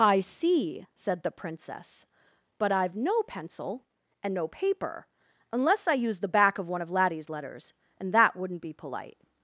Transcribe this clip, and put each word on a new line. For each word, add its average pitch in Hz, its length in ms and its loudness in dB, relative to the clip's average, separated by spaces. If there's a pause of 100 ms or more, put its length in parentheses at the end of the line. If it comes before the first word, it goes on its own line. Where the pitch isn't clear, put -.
"I 202 180 6
see," 277 760 0
said 180 260 -2
the 170 80 -2
Princess. - 760 -12 (500)
"But 202 140 2
I've 185 240 2
no 349 260 2
pencil, 165 640 -8 (380)
and 196 100 -2
no 170 140 0
paper, - 600 -2 (440)
unless 302 380 2
I 302 40 4
use 226 280 0
the 196 80 -2
back 202 280 4
of 175 120 -6
one 175 120 -4
of 165 80 -6
Laddie's 175 380 0
letters, 143 460 -10 (260)
and 190 140 -4
that 220 200 6
wouldn't 185 280 -6
be 160 100 -10
polite." 117 460 -10 (260)